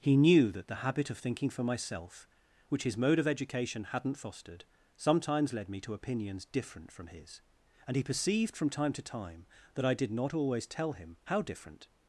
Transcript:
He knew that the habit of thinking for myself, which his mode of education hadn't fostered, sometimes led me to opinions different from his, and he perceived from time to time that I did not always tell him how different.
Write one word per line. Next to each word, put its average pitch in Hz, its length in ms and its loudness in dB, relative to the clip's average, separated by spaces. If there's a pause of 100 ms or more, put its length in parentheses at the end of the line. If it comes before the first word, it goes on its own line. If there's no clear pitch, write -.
He 139 160 6
knew 147 340 10
that 92 160 -8
the 107 100 -6
habit 135 340 -2
of 117 80 -8
thinking 123 320 -2
for 127 120 -4
myself, 113 640 -4 (420)
which 143 140 -2
his 107 140 -2
mode 139 220 4
of 151 80 0
education 131 560 -4
hadn't 127 320 -4
fostered, - 500 -14 (300)
sometimes 151 560 2
led 104 160 -6
me 98 140 -8
to 110 120 -8
opinions 101 520 -6
different 80 440 -8
from 85 180 -16
his, 82 340 -18 (440)
and 131 120 -2
he 135 60 2
perceived 208 520 0
from 151 140 0
time 147 240 0
to - 80 -8
time 87 440 -10 (280)
that 131 100 -2
I 131 100 4
did 120 160 0
not 127 240 -2
always 135 320 0
tell 160 280 -4
him 82 320 -14
how 202 160 0
different. - 480 -12 (180)